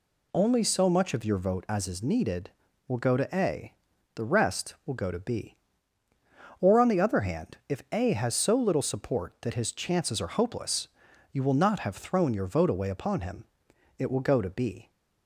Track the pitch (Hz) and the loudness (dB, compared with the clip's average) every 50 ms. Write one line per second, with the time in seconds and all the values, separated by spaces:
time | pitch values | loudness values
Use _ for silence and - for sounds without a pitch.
0 | _ _ _ _ _ _ - 170 196 233 254 240 202 - - - 185 185 170 180 | _ _ _ _ _ _ 0 2 4 4 4 2 2 0 2 2 4 4 4 2
1 | 190 - - 123 - 107 104 95 92 95 92 92 - - 107 104 92 95 90 87 | 2 0 -4 -4 0 0 0 0 0 -2 -2 -4 -4 -2 -4 -2 -2 -4 -6 -4
2 | 110 135 208 254 220 104 90 90 98 - _ _ _ _ _ _ _ - 127 120 | -2 0 0 0 0 0 -2 -4 -8 -12 _ _ _ _ _ _ _ -6 -6 0
3 | - 131 127 127 135 - - 185 185 113 73 62 60 - _ _ _ _ _ _ | 2 2 2 2 0 -2 0 0 0 0 -2 -6 -10 -16 _ _ _ _ _ _
4 | _ _ _ - 113 110 160 214 185 92 - - - - - _ _ - 131 117 | _ _ _ -8 -2 2 2 2 2 2 0 -4 -10 -10 -16 _ _ -8 -6 -4
5 | 101 92 90 87 95 - 120 104 87 - _ _ _ _ _ _ _ _ _ _ | -4 -4 -4 -4 -4 -4 -4 -4 -4 -10 _ _ _ _ _ _ _ _ _ _
6 | _ _ _ _ _ _ _ - - - - _ 180 185 208 233 247 240 214 175 | _ _ _ _ _ _ _ -20 -20 -20 -6 _ 4 6 6 6 6 4 4 4
7 | 185 233 - 214 107 90 82 80 85 - - _ _ - 143 - - _ - 208 | 2 4 2 0 0 0 -4 -6 -8 -12 -18 _ _ -6 -6 -6 -6 _ -2 0
8 | 247 240 165 101 117 120 - - - - 220 269 247 208 160 143 - - - 107 | 0 0 0 0 0 -2 -2 0 2 2 2 2 2 2 2 2 0 -2 -6 -8
9 | - - 139 120 90 - _ _ - 120 - 123 117 - - - - - 175 180 | -6 -4 -4 -4 -4 -6 _ _ -6 -4 -2 -2 -4 -4 -6 -8 -4 -2 -2 0
10 | - - 113 - 92 - - - 233 240 - - 95 - - - - _ _ _ | 0 -2 -4 -4 -4 -2 0 0 0 0 -2 -8 -6 -4 -4 -4 -6 _ _ _
11 | - - - _ _ _ - 139 131 139 135 139 180 208 214 - - - - - | -20 -20 -20 _ _ _ -6 -2 0 2 4 4 4 2 2 0 -4 -6 -6 -6
12 | - - - 190 175 139 110 98 95 92 - 147 180 147 101 90 98 98 95 - | -8 -2 0 2 2 2 0 -2 -4 0 2 2 2 2 2 0 -2 -4 -4 -4
13 | - - - - 87 90 90 - - _ _ _ _ _ _ _ _ _ _ - | -4 -4 -4 -4 -4 -6 -8 -12 -16 _ _ _ _ _ _ _ _ _ _ -6
14 | 135 113 123 131 131 - 143 123 98 90 - - 127 110 87 - - _ _ _ | -4 -2 -2 0 2 4 2 2 2 -2 -4 -4 -4 -4 -4 -8 -18 _ _ _
15 | _ _ _ _ _ | _ _ _ _ _